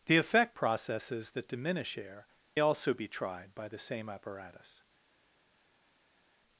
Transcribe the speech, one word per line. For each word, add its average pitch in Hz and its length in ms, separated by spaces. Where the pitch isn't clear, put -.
The 165 120
effect 226 400
processes 113 760
that 120 160
diminish 139 500
air 101 300
also 151 340
be 110 140
tried 95 480
by 107 120
the 104 120
same 110 300
apparatus. 98 760